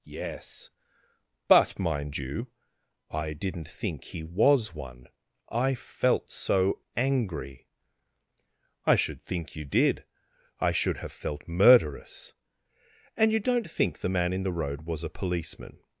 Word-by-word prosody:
"Yes; - - -4 0.8
but, - - +6
mind 75 -5 -2
you, 70 - -4 0.6
I 80 0 -3
didn't 85 0 -5
think 85 - -5
he 80 - -7
was 110 - +3
one. 60 -5 -10 0.4
I 130 +3 +1
felt - - 0
so 95 +1 +2 0.2
angry." 100 - -1 1.2
"I - - +6
should - - -1
think 85 -5 -5
you 75 -1 -6
did. 70 - +2 0.5
I - - +2
should - - +1
have - - -7
felt 75 0 -6
murderous. 85 - +4 0.8
And 220 0 +4
you 220 - +2
don't 240 -3 0
think 90 - 0
the - - -2
man 90 -1 +1
in 95 +1 -2
the 95 -2 -1
road 75 -3 -3
was 80 -1 -4
a 80 - -3
policeman?" 85 -2 -4
85 Hz, 135 wpm, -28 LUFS, 75-110 Hz, 1.2 s, but